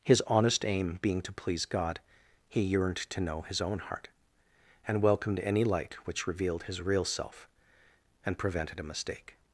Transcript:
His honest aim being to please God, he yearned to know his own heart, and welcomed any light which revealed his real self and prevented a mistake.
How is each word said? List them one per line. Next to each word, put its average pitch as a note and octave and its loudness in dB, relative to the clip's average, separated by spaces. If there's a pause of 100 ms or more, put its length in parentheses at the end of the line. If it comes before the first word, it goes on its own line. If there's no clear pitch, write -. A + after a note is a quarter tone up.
His B2+ 6
honest A2+ 4
aim F#2+ 0
being F#2+ 2
to G2 -10
please F2 -4
God, E2+ -2 (480)
he - 0
yearned F#2+ 2
to - -6
know D#2+ -4
his - -6
own F#2 -2
heart, - -10 (800)
and G#2+ 2
welcomed G#2 4
any G#2 2
light F#2+ 0 (120)
which - -6
revealed F2 -2
his F#2 -8
real F#2 2
self - -8 (800)
and G2 -2
prevented E2+ -2
a D#2 -8
mistake. - -10 (160)